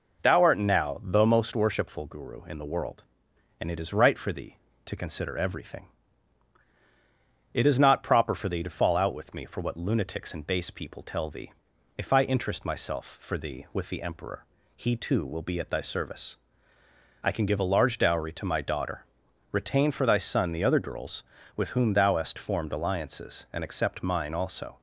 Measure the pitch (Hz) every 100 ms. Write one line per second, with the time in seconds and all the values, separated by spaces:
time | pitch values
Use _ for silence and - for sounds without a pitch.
0 | _ _ 123 170 175 107 101 92 73 69
1 | 92 104 110 117 110 113 104 - 90 -
2 | 76 78 65 58 80 78 73 85 67 -
3 | _ _ _ _ _ _ 85 82 82 101
4 | 127 - - 78 53 _ _ _ - -
5 | 85 - 80 67 92 90 - - - _
6 | _ _ _ _ _ _ _ _ _ _
7 | _ _ _ _ _ - 131 127 139 135
8 | - 120 117 95 98 85 85 - 98 87
9 | 98 69 - 82 65 - 85 82 87 113
10 | 95 - - 80 73 92 87 - 73 -
11 | - 90 80 69 53 _ _ _ _ -
12 | - 135 135 131 - 95 82 76 - 69
13 | - - - 85 76 65 - 98 90 85
14 | 87 85 57 50 _ _ _ _ 120 117
15 | - 120 69 80 82 87 78 78 - 92
16 | 78 - - - _ _ _ _ _ _
17 | _ _ - 95 98 101 92 98 123 -
18 | 95 85 78 - 95 78 73 76 65 -
19 | _ _ _ _ _ 101 - 139 147 -
20 | 127 104 - 117 90 82 104 151 - 58
21 | 64 - - - - - - 127 117 101
22 | 98 87 80 - - 92 78 78 85 95
23 | 76 - - - - 85 82 - 104 -
24 | 92 87 76 82 95 - 60 -